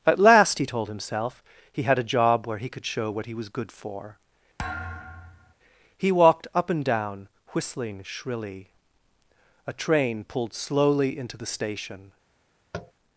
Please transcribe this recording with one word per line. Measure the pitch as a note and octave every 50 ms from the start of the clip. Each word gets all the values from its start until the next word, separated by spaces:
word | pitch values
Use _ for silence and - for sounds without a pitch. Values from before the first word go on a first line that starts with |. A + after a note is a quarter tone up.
| _
At | D#3+ - -
last, | G3 A3 A#3 A3 F#3+ - - -
he | C#3
told | - B2 A#2 G#2+ G2+
himself, | G#2+ G#2 - - A2+ A2 A2+ B2+ - _ _ _ - - _ _
he | _ - C3
had | C3 C3+ B2+
a | A#2+
job | G#2+ C3+ B2 A#2 A#2 A#2 A#2 G#2+
where | A#2 A2
he | G#2 A#2 B2+
could | - - -
show | - - B2 A2 G#2+
what | G2+ A2 G#2
he | A#2 A2+
was | A2+ A2+ G#2
good | - A#2+ A2+ G2
for. | - - - G#2+ G2+ G2+ G2+ G#2+ - _ _ _ _ _ _ _ _ _ - - - - - - - - - - - - - - - _ _ _ _ _ _ _ _ _ _ _ _
He | _ F#3 F#3+
walked | F#3 F3 E3+ E3 D#3+ - - - _
up | F3 F3 -
and | F3+ D#3 C3+
down | C3 A#2 A2 G#2+ G#2 G2+ G2 G2 _ _ _ _ -
whistling | - E3 - - - C#3 A#2+ A2 G2+ F#2+ F#2+
shrilly. | - - - - C3+ B2 A2+ G#2+ G2+ F#2+ F#2+ F#2+ _ _ _ _ _ _ _ _ _ _ _ _ _ _ _ _ _ _ _ _
A | - B2+
train | - - - D#3+ D3+ C#3 A#2+ A2+ G#2+ G2+
pulled | - - B2+ A#2+ G#2 -
slowly | - - - C#3+ C#3+ C#3+ C#3+ D3 C#3+ C#3 C3+ -
into | C#3+ C3 A#2 -
the | A2 A#2
station. | - - - A#2 G#2+ G#2+ F#2+ - - G#2 F#2+ G2 G2 _ _ _ _ _ _ _ _ _ _ _ _ - F3 - _ _ _ _ _ _